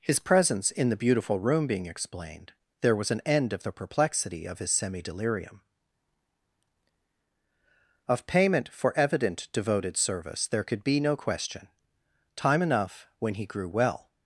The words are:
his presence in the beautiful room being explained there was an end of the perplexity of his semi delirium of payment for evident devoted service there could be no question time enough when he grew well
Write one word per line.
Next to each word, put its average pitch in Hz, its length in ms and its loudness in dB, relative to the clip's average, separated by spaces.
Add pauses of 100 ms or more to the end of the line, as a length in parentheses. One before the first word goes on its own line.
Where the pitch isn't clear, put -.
his - 160 0
presence 170 540 2
in 123 180 2
the 110 80 2
beautiful 113 420 2
room 143 280 0
being 95 180 -2
explained 82 680 -10 (280)
there 117 140 6
was 104 160 -2
an 113 120 -2
end 147 300 2
of 95 80 -6
the 107 100 -4
perplexity 92 760 -2
of 90 100 -10
his 90 140 -4
semi 95 280 -2
delirium 98 640 -6 (2500)
of 123 180 0
payment 185 440 2
for - 280 0
evident 139 560 0
devoted 101 420 0
service - 520 -2
there 107 160 -2
could 107 200 -4
be 139 160 2
no 147 160 0
question - 520 -6 (680)
time 147 280 4
enough 117 440 0 (120)
when 110 160 -2
he 104 100 -6
grew 95 240 -6
well 110 420 0 (140)